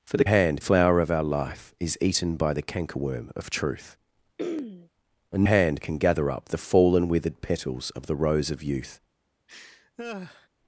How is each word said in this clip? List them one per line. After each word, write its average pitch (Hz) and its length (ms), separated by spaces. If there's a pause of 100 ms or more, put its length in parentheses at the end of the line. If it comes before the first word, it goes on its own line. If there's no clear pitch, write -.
For - 120
the - 80
hand 90 380
flower 90 420
of 80 100
our 80 140
life 73 560
is 85 200
eaten 87 360
by 76 180
the 73 80
cankerworm 69 720
of - 160
truth, - 460 (1400)
And 98 140
hand 92 380
can 78 180
gather 80 320
up - 180
the 80 100
fallen 90 500
withered 85 340
petals 65 480
of - 160
the 80 80
rose 76 360
of 71 120
youth. 69 380 (1700)